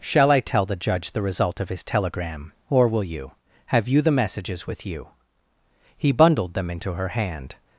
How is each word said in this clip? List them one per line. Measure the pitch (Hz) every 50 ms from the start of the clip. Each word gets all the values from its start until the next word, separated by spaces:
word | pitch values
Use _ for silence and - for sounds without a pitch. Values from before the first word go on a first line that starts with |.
| -
"Shall | - - 156 139 143
I | 143 135
tell | - - - 110 95
the | 95 101
judge | 90 - 107 95 90 - -
the | - 117
result | 101 98 90 - 110 90 85 -
of | 98 -
his | 95 - -
telegram, | - - 113 95 87 - 90 85 82 80 73 73 78 _ _ _ _
or | 143 131 123
will | 117 113 110 101
you?" | 85 80 76 69 - _ _ _ _ _ _ _
"Have | - - 120 104
you | 123 131 147
the | 143 160
messages | 147 135 113 95 - 107 92 - 92 87 -
with | - 87 - -
you?" | 101 85 73 64 - _ _ _ _ _ _ _ _ _ _ _ _ _ _ _ _ _
He | _ - 143
bundled | 127 127 156 170 160 120 92 87 85
them | 98 90 85
into | 87 85 - 98 85
her | 90 95 90
hand. | - 120 107 92 80 73 67 67 - _ _ _ _